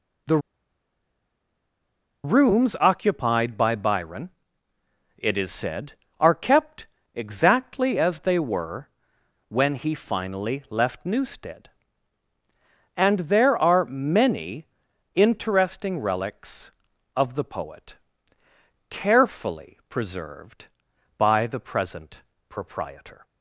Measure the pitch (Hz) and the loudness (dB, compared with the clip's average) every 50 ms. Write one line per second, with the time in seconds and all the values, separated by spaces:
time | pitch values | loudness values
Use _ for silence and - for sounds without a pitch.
0 | _ _ _ _ _ - 160 151 - _ _ _ _ _ _ _ _ _ _ _ | _ _ _ _ _ 0 0 0 0 _ _ _ _ _ _ _ _ _ _ _
1 | _ _ _ _ _ _ _ _ _ _ _ _ _ _ _ _ _ _ _ _ | _ _ _ _ _ _ _ _ _ _ _ _ _ _ _ _ _ _ _ _
2 | _ _ _ _ - 143 185 269 285 240 190 226 262 233 - - 156 185 277 - | _ _ _ _ -4 2 4 4 6 6 4 4 2 0 0 4 4 4 4 4
3 | - 208 - - 131 117 117 113 117 120 113 104 117 110 117 104 98 110 104 92 | -2 -2 -2 0 0 2 2 2 2 0 0 0 0 0 0 0 -2 -2 -2 -2
4 | 85 80 85 98 160 180 _ _ _ _ _ _ _ _ _ _ _ _ _ _ | -4 -8 -10 -12 -12 -12 _ _ _ _ _ _ _ _ _ _ _ _ _ _
5 | _ _ _ _ - 110 95 101 95 92 - - - 87 80 87 147 147 - _ | _ _ _ _ -4 -2 -2 -2 -4 -4 -6 -6 -6 -6 -6 -6 -10 -12 -18 _
6 | _ _ _ _ - 165 160 - - - 269 311 302 - _ - - _ _ _ | _ _ _ _ 2 2 2 2 2 4 4 4 4 0 _ -20 -20 _ _ _
7 | _ _ _ 117 113 104 101 101 156 180 226 254 254 _ - - 262 262 247 135 | _ _ _ -10 -10 -10 -2 2 4 4 4 4 0 _ -6 -4 -2 -2 0 0
8 | 156 180 165 151 - 185 180 175 156 120 104 90 85 80 87 120 147 _ _ _ | 0 0 -2 -2 -4 -2 -2 0 -2 -2 -2 -4 -4 -6 -8 -12 -12 _ _ _
9 | _ _ _ _ _ _ _ _ _ _ 104 120 135 143 143 127 - 156 156 - | _ _ _ _ _ _ _ _ _ _ 0 0 0 0 0 -2 -4 -4 -6 -6
10 | - - 104 92 92 95 95 98 101 110 135 139 131 _ 107 110 120 127 - - | -6 -6 -4 -4 -4 -6 -6 -6 -4 -6 -6 -6 -10 _ 0 0 0 0 -2 -8
11 | _ 175 208 262 277 - - - - 87 80 - _ - _ _ _ _ _ _ | _ -4 -4 -4 -4 -6 -10 -14 -14 -14 -16 -16 _ -20 _ _ _ _ _ _
12 | _ _ _ _ _ _ _ _ _ _ _ _ _ _ _ _ _ _ _ - | _ _ _ _ _ _ _ _ _ _ _ _ _ _ _ _ _ _ _ 0
13 | 185 202 208 180 170 143 202 214 240 277 240 - 156 170 175 185 165 - 135 135 | 2 2 2 0 0 2 4 4 4 4 4 4 4 4 4 4 2 -2 -6 -6
14 | 135 147 165 202 254 262 185 95 80 85 104 151 - _ _ _ _ _ _ _ | -2 0 2 4 4 2 0 -2 -6 -8 -10 -10 -12 _ _ _ _ _ _ _
15 | _ _ _ 180 202 226 226 - - 226 202 190 190 175 - - - 196 185 170 | _ _ _ 2 4 4 2 -2 -4 0 2 2 2 0 -2 -8 -8 -6 -6 -4
16 | 104 101 92 92 92 104 _ _ - - - - - - _ _ _ _ _ _ | -2 -2 -2 -2 -4 -6 _ _ -20 -18 -18 -18 -18 -20 _ _ _ _ _ _
17 | _ _ _ 135 135 123 127 143 135 _ - 95 78 78 78 80 _ - - _ | _ _ _ -2 -2 -2 -2 -6 -8 _ -8 -10 -10 -10 -12 -20 _ -20 -20 _
18 | _ _ _ _ _ _ _ _ _ _ _ _ _ _ _ _ _ _ - - | _ _ _ _ _ _ _ _ _ _ _ _ _ _ _ _ _ _ -14 -6
19 | - 202 220 247 254 - - - - 98 82 78 69 - _ _ _ _ - 127 | 0 4 4 4 4 2 -2 -8 -8 -8 -8 -8 -16 -20 _ _ _ _ -6 -6
20 | 113 90 92 92 80 76 73 76 80 104 - _ - _ _ _ _ _ _ _ | -4 -4 -6 -8 -10 -10 -14 -16 -18 -20 -20 _ -20 _ _ _ _ _ _ _
21 | _ _ _ _ 107 107 107 107 113 113 120 127 _ - - 113 95 92 - 82 | _ _ _ _ 4 4 4 4 2 -2 -6 -10 _ -4 -4 -4 -4 -4 -8 -14
22 | 80 - - - _ _ _ _ _ _ - - 98 _ - - 82 71 69 69 | -16 -18 -20 -20 _ _ _ _ _ _ -12 -12 -12 _ -8 -10 -10 -10 -12 -18
23 | _ - - _ - _ _ _ | _ -20 -20 _ -20 _ _ _